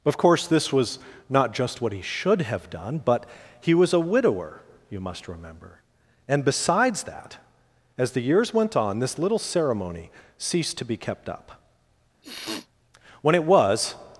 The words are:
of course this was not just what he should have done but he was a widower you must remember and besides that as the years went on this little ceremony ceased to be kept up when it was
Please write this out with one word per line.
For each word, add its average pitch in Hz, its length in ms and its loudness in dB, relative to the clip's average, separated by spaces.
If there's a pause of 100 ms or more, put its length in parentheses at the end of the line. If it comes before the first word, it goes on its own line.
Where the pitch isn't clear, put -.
of 147 120 2
course 170 300 4
this 156 260 2
was 131 260 0 (300)
not 127 240 2
just - 280 -4
what 110 120 -2
he 95 80 -10
should 190 400 -2
have 110 280 -6
done 110 340 -8
but 117 220 2 (340)
he 165 140 2
was 170 200 4
a 175 60 4
widower 165 640 0 (280)
you 101 100 -8
must 92 280 -10
remember 85 540 -16 (460)
and 139 160 0
besides 190 600 0
that - 340 -16 (600)
as 127 160 -2
the 127 80 0
years 175 320 2
went 220 220 0
on 104 240 0
this 131 200 -4
little 202 200 0
ceremony 98 680 -4 (280)
ceased - 420 -4
to 127 60 -8
be 117 120 -4
kept - 320 -8
up - 340 -16 (1600)
when 156 140 4
it 165 80 2
was 123 520 4 (240)